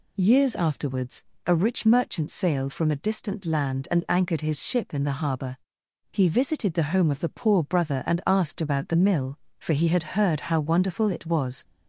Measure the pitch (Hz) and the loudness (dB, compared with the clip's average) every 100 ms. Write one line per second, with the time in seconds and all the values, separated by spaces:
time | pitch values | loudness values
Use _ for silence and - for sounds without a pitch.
0 | _ - 185 262 277 - 165 - 139 131 | _ 0 4 4 4 0 -2 0 -4 -2
1 | 127 - - - - 165 208 - 220 240 | -4 -8 -12 -10 0 2 2 2 4 4
2 | 240 - 143 - 180 139 135 - 156 147 | 2 -4 -2 0 0 0 -4 0 0 0
3 | 214 220 - - 165 156 139 131 135 175 | -2 -4 -4 -6 -2 -2 0 -4 0 -2
4 | - 175 180 160 151 151 - - - 139 | 0 -2 -2 -2 -2 -2 -2 -4 -2 -4
5 | 143 139 147 131 131 131 _ _ _ _ | -2 -2 -4 -4 -6 -10 _ _ _ _
6 | _ - 180 190 269 311 196 165 151 185 | _ 0 2 2 0 -2 -2 0 0 2
7 | 165 139 165 - 220 202 151 180 160 135 | 2 0 -4 -2 0 2 2 0 0 -2
8 | - 170 - 190 160 - 147 139 - 165 | 0 -2 2 0 0 -4 -2 -2 0 2
9 | 196 170 131 143 - _ - 143 165 175 | 2 2 -2 -8 -18 _ -2 0 2 0
10 | - 202 202 151 - 160 147 170 185 - | 0 0 2 0 0 -2 2 2 0 0
11 | 214 - 160 165 131 131 - _ | -2 -2 0 0 0 -4 -12 _